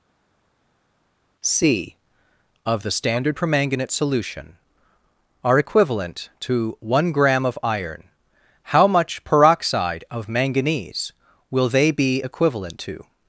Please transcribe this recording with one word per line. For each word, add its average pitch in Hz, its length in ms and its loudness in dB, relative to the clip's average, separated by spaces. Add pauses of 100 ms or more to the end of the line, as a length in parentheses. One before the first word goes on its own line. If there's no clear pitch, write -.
(1400)
C, 110 560 0 (680)
of 113 160 0
the 104 80 -4
standard 127 460 -2
permanganate 139 560 -2
solution 107 640 -4 (920)
are 127 140 4
equivalent 123 720 0 (100)
to 117 400 -2
one 143 320 0
gram 135 320 2
of 127 180 -2
iron, 95 420 -6 (600)
how 165 220 6
much 180 360 0
peroxide 123 880 2
of 110 200 -8
manganese 131 800 -2 (380)
will 127 180 2
they 135 220 4
be 131 320 0
equivalent 120 580 -2
to?" - 260 -12 (220)